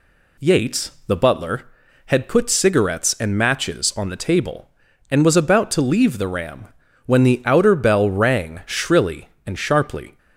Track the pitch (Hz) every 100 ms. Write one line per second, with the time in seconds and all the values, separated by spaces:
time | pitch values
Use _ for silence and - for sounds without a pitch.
0 | _ _ _ _ 139 180 120 - - -
1 | - 92 127 85 85 110 - _ _ _
2 | - 131 123 240 240 - - 160 95 82
3 | - - 107 101 117 135 - 67 - -
4 | 95 90 - 175 76 - _ _ _ _
5 | _ 139 156 170 156 208 214 - 127 190
6 | 254 120 95 90 80 69 110 _ _ _
7 | - 127 127 123 120 147 208 175 113 104
8 | 104 95 117 123 80 82 - - - 165
9 | 95 73 - _ - 92 - 147 143 78
10 | 58 _ _